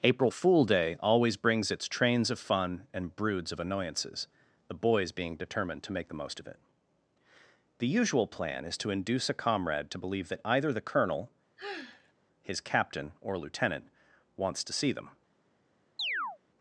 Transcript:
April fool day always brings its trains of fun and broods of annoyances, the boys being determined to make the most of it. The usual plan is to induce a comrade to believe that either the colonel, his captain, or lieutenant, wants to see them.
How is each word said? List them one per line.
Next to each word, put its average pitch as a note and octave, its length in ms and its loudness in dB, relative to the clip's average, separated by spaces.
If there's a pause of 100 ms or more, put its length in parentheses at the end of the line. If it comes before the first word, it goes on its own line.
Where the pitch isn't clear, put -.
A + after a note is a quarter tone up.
April A#2+ 280 6
fool E3+ 340 6
day F2 380 4
always A#2 340 6
brings A2+ 380 2
its - 160 -6
trains A#2+ 420 2
of A2 80 -2
fun F#2 540 -2
and F2+ 240 -6
broods G2 340 -2
of E2 80 -8
annoyances, E2+ 680 -6 (400)
the G#2+ 60 -8
boys G2+ 360 2
being E2+ 240 -6
determined E2+ 480 -6
to - 100 -8
make F2 140 -4
the - 80 -12
most D2 240 -8
of - 80 -16
it. - 80 -14 (1200)
The A#2+ 80 0
usual D3+ 380 2
plan D2 400 -6
is E2+ 120 -8
to G#2 140 -4
induce G#2+ 380 0
a C#3 40 -2
comrade E2 580 0
to - 80 -8
believe F#2 300 -4
that F#2 160 -6
either C3+ 260 0
the A2 100 -2
colonel, F#2+ 500 0 (1120)
his F#2 180 -6
captain, D#2 520 -2 (100)
or G2 160 -4
lieutenant, D#2 500 -4 (480)
wants F#2 280 -4
to - 100 -8
see C#3 180 -2
them. - 240 -10 (1400)